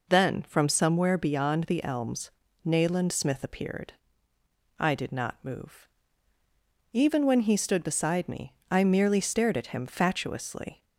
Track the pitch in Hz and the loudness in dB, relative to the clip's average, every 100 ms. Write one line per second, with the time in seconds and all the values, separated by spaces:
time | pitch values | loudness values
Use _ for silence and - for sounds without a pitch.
0 | _ 180 185 - - 165 147 - 160 170 | _ 4 4 0 -2 0 2 2 2 2
1 | 180 185 156 143 143 156 165 170 - 123 | 2 0 0 0 0 -2 -2 -4 -2 -6
2 | 117 123 - _ _ _ 165 165 170 180 | -6 -8 -12 _ _ _ 0 2 2 2
3 | 180 - 147 135 - - - - - _ | 0 0 -2 -4 -8 -10 -8 -8 -12 _
4 | _ _ _ _ _ _ _ _ 160 139 | _ _ _ _ _ _ _ _ -2 -2
5 | 135 131 120 - 135 123 - - _ _ | -4 -4 -6 -6 -10 -10 -12 -20 _ _
6 | _ _ _ _ _ _ _ _ _ 226 | _ _ _ _ _ _ _ _ _ 2
7 | 302 311 277 254 214 202 - 190 - - | 2 4 4 4 4 0 2 -2 0 -2
8 | 156 180 - - 139 _ _ 185 190 185 | 0 -2 -4 -10 -12 _ _ 2 4 4
9 | 202 202 - - 226 123 - 120 127 - | 4 2 0 0 0 -2 -4 -8 -8 -2
10 | 180 - - - - - - - _ | 0 0 -6 -8 -10 -12 -12 -14 _